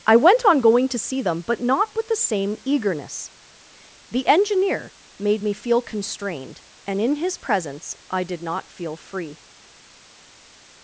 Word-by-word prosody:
I 220 Hz, -, +8 dB
went 365 Hz, -, +7 dB
on 330 Hz, -9 st, +7 dB
going 240 Hz, +2 st, +6 dB
to 255 Hz, -, -2 dB
see 260 Hz, +4 st, -2 dB
them, 170 Hz, -6 st, -2 dB
but 235 Hz, -, -1 dB
not 265 Hz, -, +2 dB
with 450 Hz, 0 st, -3 dB
the 450 Hz, -, +1 dB
same 210 Hz, -, 0 dB
eagerness. 215 Hz, -, -2 dB, 0.8 s
The 255 Hz, +2 st, -2 dB
engineer 390 Hz, +3 st, +3 dB, 0.2 s
made 205 Hz, +1 st, 0 dB
me 210 Hz, -1 st, 0 dB
feel 235 Hz, +3 st, +1 dB
constrained, 200 Hz, -, -7 dB, 0.2 s
and 195 Hz, 0 st, -2 dB
in 255 Hz, +7 st, +2 dB
his 360 Hz, +4 st, -2 dB
presence 150 Hz, -5 st, -3 dB
I 185 Hz, -1 st, -1 dB
did 180 Hz, -2 st, -8 dB
not 165 Hz, -1 st, -6 dB
feel 165 Hz, -3 st, -8 dB
free. 165 Hz, -3 st, -10 dB
220 Hz, 155 wpm, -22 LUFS, 185-275 Hz, 0.8 s, I